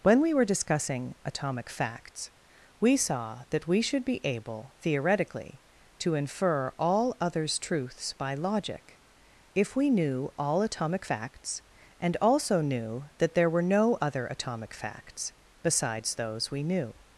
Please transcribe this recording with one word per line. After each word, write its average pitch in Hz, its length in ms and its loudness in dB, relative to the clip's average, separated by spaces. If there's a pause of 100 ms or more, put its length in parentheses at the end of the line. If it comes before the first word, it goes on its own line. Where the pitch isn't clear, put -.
When 214 160 8
we 320 140 4
were 262 120 4
discussing 143 680 -2 (120)
atomic 131 440 -6
facts, - 640 -8 (480)
we 254 180 6
saw 120 540 -4
that 156 160 -2
we 190 160 4
should 262 200 -2
be 254 220 -2
able, 113 560 -6
theoretically, 160 800 0 (380)
to 165 160 0
infer 143 640 0
all 208 420 2
others 165 380 -2
truths - 540 -4
by 139 200 -6
logic 180 680 -4 (540)
if 202 220 2
we 277 160 4
knew 143 480 2
all 147 240 2
atomic 180 420 -2
facts - 600 -6 (360)
and 175 220 0
also 226 400 4
knew 127 460 -2 (100)
that 165 180 2
there 170 140 4
were 170 140 2
no 208 380 4
other 139 260 -2
atomic 117 460 -8
facts - 600 -10 (300)
besides 117 520 0
those 113 340 -4
we 143 140 -6
knew. 156 320 -2 (240)